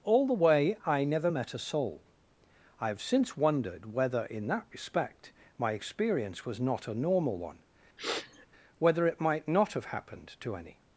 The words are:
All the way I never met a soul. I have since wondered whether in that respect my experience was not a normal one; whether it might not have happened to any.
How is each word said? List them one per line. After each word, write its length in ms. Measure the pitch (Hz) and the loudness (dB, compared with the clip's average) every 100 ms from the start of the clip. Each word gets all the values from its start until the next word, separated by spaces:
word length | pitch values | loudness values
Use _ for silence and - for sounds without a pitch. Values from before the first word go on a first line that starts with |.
All 220 | - 233 | 4 4
the 80 | 269 | 4
way 420 | 233 165 151 151 214 - | 6 6 6 4 0 0
I 180 | 143 | 2
never 260 | 143 156 170 | 2 2 2
met 240 | 156 117 | 0 -4
a 60 | 123 | -8
soul. 460 | - 156 120 73 - _ _ _ _ _ - - | -4 -2 -2 -6 -18 _ _ _ _ _ -20 -6
I 80 | 113 | -6
have 140 | 104 | -4
since 360 | - 262 262 - | 0 2 2 2
wondered 480 | 151 147 104 90 | 2 2 -2 -8
whether 420 | 110 113 131 123 - | -6 0 0 0 -4
in 200 | 110 107 | -6 -2
that 220 | 220 - | -4 -6
respect 600 | - - 180 127 - - - - - | -16 -4 -4 -4 -10 -20 -20 -20 -4
my 160 | 117 | -2
experience 720 | 107 - - 226 170 104 90 | -2 -8 -2 0 0 -2 -6
was 160 | 131 104 | -8 -2
not 260 | 127 117 - | -2 -2 -4
a 80 | |
normal 420 | 107 156 185 147 | -2 2 2 2
one; 300 | 92 85 73 _ _ - - - - - - - - - _ | -2 -8 -12 _ _ -20 -10 -6 -6 -8 -20 -20 -20 -20 _
whether 260 | 165 160 170 | 2 4 0
it 140 | - | 0
might 260 | 160 156 - | -2 0 2
not 280 | 175 208 | 2 2
have 200 | - - | -2 -6
happened 420 | - - 90 80 - | -10 -10 -16 -16 -12
to 160 | 123 92 | -8 -8
any. 240 | 78 - _ | -12 -18 _